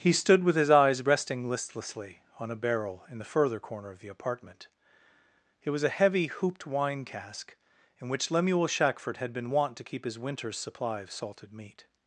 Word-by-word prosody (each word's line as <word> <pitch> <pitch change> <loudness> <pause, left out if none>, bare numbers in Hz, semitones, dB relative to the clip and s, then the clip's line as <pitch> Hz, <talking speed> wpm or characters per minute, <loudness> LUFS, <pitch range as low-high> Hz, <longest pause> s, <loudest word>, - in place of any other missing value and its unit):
He 175 -2 +5
stood 180 +3 +6
with 175 -1 +4
his 150 -1 +4
eyes 135 -3 +7
resting 135 -3 +2
listlessly 110 -6 -7 0.2
on 115 - -7
a 115 - -6
barrel 110 -5 -3
in 115 - -12
the 110 - -12
further 140 -8 +2
corner 105 -2 -11
of 95 -1 -17
the 105 - -16
apartment. 125 +5 -9 0.9
It 145 - -3
was 150 0 -2
a - - +4
heavy 190 -4 +3
hooped 185 +3 -4
wine 140 -1 -2
cask, - - -12 0.4
in 125 - -11
which 135 +4 -2
Lemuel 170 0 +3
Shackford 145 -5 0
had 125 -2 -6
been 125 0 -6
wont 145 -3 +1
to - - -13
keep 130 - -10
his 120 -2 -5
winter's 120 -4 -7
supply 115 -3 -5
of 95 -2 -15
salted 105 0 -11
meat. 110 -1 -18
130 Hz, 195 wpm, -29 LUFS, 115-150 Hz, 0.9 s, eyes